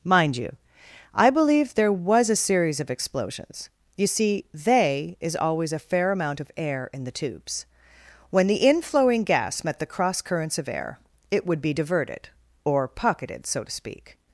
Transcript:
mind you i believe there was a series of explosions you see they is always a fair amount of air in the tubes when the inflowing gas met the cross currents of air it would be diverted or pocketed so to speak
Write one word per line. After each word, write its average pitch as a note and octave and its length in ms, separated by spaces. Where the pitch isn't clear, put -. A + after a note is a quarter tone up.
mind E3 340
you B2 180
i A3+ 160
believe D4 460
there G#3+ 160
was G#3 380
a A3 60
series E3+ 440
of C#3+ 100
explosions - 800
you G3 100
see G#3 460
they D#3+ 680
is E3 160
always D#3+ 380
a D#3 60
fair F3+ 320
amount D3+ 280
of C#3+ 180
air C#3 360
in C3+ 100
the B2+ 80
tubes - 540
when F#3 180
the G#3 140
inflowing C4 640
gas B2 380
met D#3 160
the D#3+ 60
cross F#3 360
currents D#3+ 360
of C#3+ 120
air - 300
it - 160
would E3+ 160
be D3+ 120
diverted D#3 580
or C#3 240
pocketed - 580
so - 180
to - 80
speak - 440